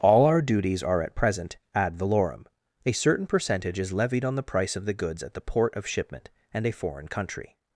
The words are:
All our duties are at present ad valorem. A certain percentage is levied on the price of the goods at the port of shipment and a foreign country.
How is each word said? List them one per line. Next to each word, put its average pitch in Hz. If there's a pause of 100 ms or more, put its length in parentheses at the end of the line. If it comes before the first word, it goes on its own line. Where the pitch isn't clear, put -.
All 107
our 160
duties 95
are 87
at 80
present 92 (180)
ad 92
valorem. 92 (420)
A 127
certain -
percentage 95
is 92
levied 123
on 131
the 135
price 95
of 95
the 104
goods 85
at 69
the 92
port -
of 104
shipment - (200)
and 110
a 117
foreign 76
country. - (200)